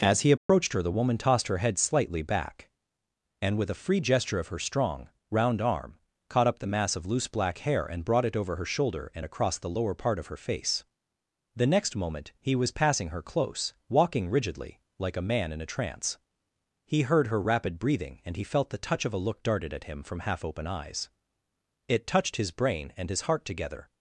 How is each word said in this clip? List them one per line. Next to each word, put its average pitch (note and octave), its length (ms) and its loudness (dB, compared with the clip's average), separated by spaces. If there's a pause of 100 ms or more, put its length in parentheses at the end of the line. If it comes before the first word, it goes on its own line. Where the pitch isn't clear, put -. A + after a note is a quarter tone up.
As G2 200 6
he C#3+ 100 6
approached F3+ 420 4
her G2 80 2
the E2+ 100 2
woman A#2 260 2
tossed B2+ 300 2
her F#2 120 0
head G#2+ 180 0
slightly E2+ 460 0
back, - 480 -4 (680)
and G2+ 160 2
with G#2 140 0
a G2 60 -4
free F#3+ 240 0
gesture A#2+ 400 2
of E2 80 -4
her F#2+ 100 -8
strong, E2+ 520 -2 (200)
round A2 320 2
arm, G#2+ 380 -2 (280)
caught A#2+ 200 4
up A#2+ 100 2
the - 100 -6
mass G2+ 280 0
of E2+ 100 -6
loose A#2+ 220 -2
black F#2+ 320 -2
hair C#3 260 0
and E2+ 200 -6
brought A#2+ 200 2
it A2+ 100 -2
over F2+ 200 -2
her E2+ 120 -4
shoulder F2 480 -2
and - 120 -6
across - 340 -2
the F2 140 -6
lower G2+ 240 -2
part A2 240 0
of D#2+ 80 -10
her D2+ 100 -10
face. - 480 -4 (680)
The A#2+ 100 2
next F3+ 300 2
moment E2 440 -6
he C3+ 160 0
was B2 160 2
passing C#3 380 0
her E2 140 -8
close, - 500 -4 (160)
walking B2+ 400 2
rigidly, F#2 520 -2 (180)
like F#2 180 -2
a F2+ 100 -2
man G#2 240 0
in D#2 120 -6
a D#2 40 -8
trance. - 520 -6 (680)
He D3+ 160 2
heard C#3+ 260 4
her A2 140 0
rapid G2 380 0
breathing F2 440 -2
and F2 140 -6
he G2+ 60 -4
felt C#3 260 0
the - 80 -6
touch - 260 -4
of G#2+ 120 -2
a F#2 80 0
look G#2+ 180 -2
darted E2 320 0
at C#2+ 120 -8
him D2 180 -8
from E2+ 180 -8
half F2+ 240 -4
open D#2 220 -6
eyes. E2 420 -8 (800)
It A#2 160 2
touched - 320 2
his G2 140 -2
brain F2 460 -2
and F2+ 120 -6
his F#2 120 -2
heart - 260 -2
together. D#2+ 420 -8 (120)